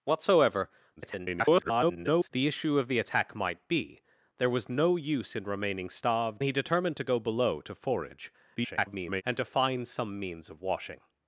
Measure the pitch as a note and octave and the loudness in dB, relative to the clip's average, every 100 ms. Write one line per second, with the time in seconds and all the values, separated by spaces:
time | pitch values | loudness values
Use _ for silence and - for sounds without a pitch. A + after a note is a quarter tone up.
0 | - D#3 - F3+ B2+ G2 F#2 _ _ - | 0 0 6 8 8 4 -4 _ _ -18
1 | - G2 F2+ F2 D3 F3 - - E3 A#2+ | -10 -6 -4 2 4 4 4 2 2 0
2 | F2 E3+ E3+ C3 C#3+ - D#3+ C#3+ A#2+ A#2+ | 0 2 0 0 -2 0 0 0 2 0
3 | G2+ A#2+ G2+ G#2+ F#2 F2 _ E3 - - | 0 -2 -2 -2 -4 -4 _ -2 -2 -14
4 | _ _ _ - B2+ B2 - B2 E3+ F3+ | _ _ _ -2 0 0 -2 0 2 2
5 | C#3+ C#3+ G#2 A#2 G2+ G2+ G2+ F#2+ F#2 - | 0 -2 -2 -6 -4 -2 -2 -4 -6 -2
6 | B2 A2+ A#2 G#2 C#3 C3 - E3+ F3+ C#3 | 0 0 -2 -2 -2 -2 0 0 0 -4
7 | B2+ A#2+ A2 A2 A#2+ D#2 - G2 - A2 | 0 0 0 0 0 0 -8 -8 -4 -2
8 | C#2 C#2 - _ _ - A#2+ - G2 G2 | -4 -12 -18 _ _ -6 -4 -2 -2 -4
9 | F2 F#2+ B2+ B2 B2 C#3 C3 B2+ A#2+ - | -4 -4 -2 -4 -2 0 2 0 -6 -6
10 | A2 G2+ F#2+ E2 D#2+ D#2 F#2+ F2 - D2 | -6 -6 -8 -8 -14 -8 -4 -4 -4 -14
11 | _ _ | _ _